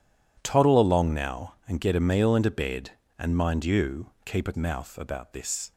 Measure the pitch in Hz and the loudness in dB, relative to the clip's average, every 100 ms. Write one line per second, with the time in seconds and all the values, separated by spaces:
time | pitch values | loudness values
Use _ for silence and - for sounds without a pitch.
0 | _ _ _ _ - 139 143 131 101 87 | _ _ _ _ 0 4 6 6 6 4
1 | 85 76 69 64 85 _ - 82 101 87 | 2 0 -4 -8 -14 _ -8 -2 0 2
2 | 87 95 110 113 110 - 69 64 67 _ | 2 2 2 2 0 -2 -6 -6 -12 _
3 | _ - 85 87 85 82 80 104 69 69 | _ -8 -2 0 0 0 0 0 0 -6
4 | - _ - 95 87 87 85 67 - - | -12 _ -6 -4 -4 -4 -4 -6 -10 -16
5 | 69 69 62 65 - - - | -10 -10 -10 -14 -10 -10 -10